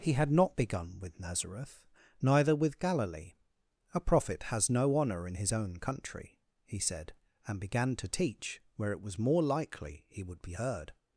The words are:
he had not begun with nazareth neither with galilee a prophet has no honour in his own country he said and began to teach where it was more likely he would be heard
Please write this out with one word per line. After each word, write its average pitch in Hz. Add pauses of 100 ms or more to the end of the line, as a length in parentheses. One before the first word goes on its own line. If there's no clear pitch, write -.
he 160
had 143
not 180
begun 90
with 90
nazareth 90 (360)
neither 143
with 151
galilee 95 (600)
a 180
prophet -
has 110
no 135
honour 101
in 90
his 98
own 98
country - (260)
he -
said 80 (340)
and 101
began 120
to -
teach - (140)
where 104
it 98
was 98
more 139
likely 139
he -
would 90
be 90
heard 107 (240)